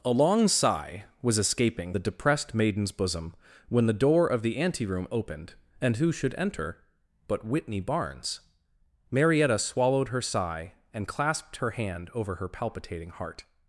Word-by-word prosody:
A 125 - -1
long 175 - +5
sigh 190 - +2 0.2
was 120 -3 +3
escaping 100 -3 +1
the 100 - -1
depressed 145 +4 0
maiden's 105 -3 +1
bosom 85 -4 -3 0.3
when 120 -1 +3
the 110 - +3
door 155 +10 +5
of 125 -2 0
the 115 +2 -1
anteroom 110 - -2
opened 115 -2 -6 0.3
and 125 -3 +2
who 165 +6 +2
should 135 -4 -3
enter 190 +3 -4 0.4
but - - -3
Whitney 115 - -3
Barnes. 65 -8 -4 0.7
Marietta 150 -4 +5
swallowed 130 +5 +2
her 125 -1 -2
sigh 85 -6 -3 0.2
and 100 -4 -6
clasped 155 +2 -2
her 120 -3 -2
hand 90 -7 -6
over 110 -6 -4
her 90 +1 -7
palpitating 85 0 -8
heart. - - -11
115 Hz, 155 wpm, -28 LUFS, 95-145 Hz, 0.7 s, long